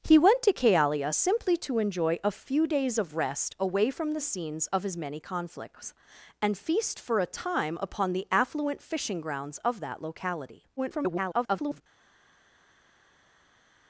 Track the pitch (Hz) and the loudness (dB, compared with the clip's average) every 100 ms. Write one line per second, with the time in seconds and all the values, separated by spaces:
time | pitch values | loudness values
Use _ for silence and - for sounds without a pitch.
0 | - 311 339 508 - - 247 175 147 151 | 8 8 8 6 2 4 4 6 4 2
1 | 139 - 359 453 - 339 - 233 208 180 | 0 0 0 0 2 0 0 0 0 0
2 | 160 170 208 - - 277 320 294 262 220 | 0 2 -2 -4 -2 0 2 2 0 0
3 | 170 151 135 139 - - 190 190 233 269 | -2 -2 -2 -2 -6 -2 0 2 2 0
4 | 302 302 - 190 156 156 - 190 190 170 | -2 -2 -4 -4 -4 -4 -2 -2 -2 -4
5 | 147 147 - 185 175 - 117 - - _ | -6 -6 -6 -6 -6 -10 -14 -14 -18 _
6 | _ - - _ 208 202 - 349 - - | _ -20 -20 _ 0 0 0 0 0 -8
7 | - 220 175 - 359 339 156 165 190 - | 0 0 0 -4 -2 -2 -2 -4 -6 -2
8 | 190 180 - 190 254 294 294 285 - 320 | 0 0 2 2 2 0 -4 -4 -6 -6
9 | - 180 156 139 143 - 233 226 139 120 | -4 -4 -4 -6 -6 -4 -4 -2 -8 -6
10 | 156 160 185 170 131 - _ - 262 302 | -8 -6 -6 -4 -8 -16 _ -6 -4 -2
11 | 285 175 190 233 240 190 285 - _ _ | -2 -2 0 -2 0 -2 -2 -6 _ _
12 | _ _ _ _ _ _ _ _ _ _ | _ _ _ _ _ _ _ _ _ _
13 | _ _ _ _ _ _ _ _ | _ _ _ _ _ _ _ _